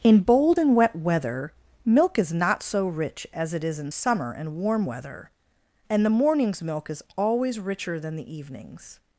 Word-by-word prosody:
In 220 -3 +9
bold 280 - +5
and 285 -8 +4
wet 230 0 +5
weather, 155 -5 -2 0.3
milk 305 +11 +4
is 175 -7 0
not 175 +1 +1
so 195 -2 -1
rich 160 -4 -6
as 165 0 -5
it 165 -1 -4
is 160 -2 -4
in 145 0 -8
summer 150 - -1
and 155 +4 -9
warm 210 +3 0
weather, - - -10 0.6
and 210 0 +2
the - - +3
morning's 245 - +2
milk 155 -2 -6
is 155 -1 -8 0.2
always 230 +3 0
richer 190 -3 -5
than 160 0 -8
the 155 +1 -12
evening's. 135 -7 -15
185 Hz, 185 wpm, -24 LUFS, 155-230 Hz, 0.6 s, In